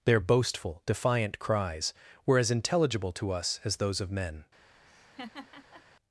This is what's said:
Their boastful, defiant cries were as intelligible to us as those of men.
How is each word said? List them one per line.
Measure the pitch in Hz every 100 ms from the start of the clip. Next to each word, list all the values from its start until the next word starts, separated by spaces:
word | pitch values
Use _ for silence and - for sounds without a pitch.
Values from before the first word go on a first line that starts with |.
Their | - 113
boastful, | 92 123 120 - 92 78
defiant | - 107 127 120 104 -
cries | - 107 92 78 - - - - -
were | 127
as | 117
intelligible | 117 - 175 151 113 92
to | - 101
us | 90 - -
as | 107 92
those | 101 95
of | 95
men. | 98 90 78 - _ _ _ - - - - 240 294 269 285 - 330 - _ _